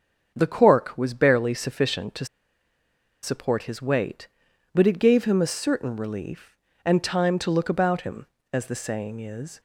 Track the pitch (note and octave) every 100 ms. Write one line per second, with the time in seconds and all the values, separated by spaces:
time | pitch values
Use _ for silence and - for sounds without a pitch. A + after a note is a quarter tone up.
0 | _ _ _ - D#3+ - A3+ C3 - -
1 | B2+ A#2+ C#3+ B2 A#2+ A#2+ - - C3+ -
2 | - - C3+ _ _ _ _ _ _ _
3 | _ _ - B2+ - A2+ - A2+ B2+ C#3
4 | G2+ - - _ _ _ _ E3+ F#3+ F3+
5 | A3+ A#3+ A3 F#3+ E3 - - C#4+ B2+ A2
6 | A2 G#2 - - - _ _ _ - F3
7 | - F3+ F3+ F3+ - E3 E3 F3 F3+ F3+
8 | - A2 - _ _ C3 - B2 - G#2+
9 | G#2+ A2+ A2 G#2+ D3+ -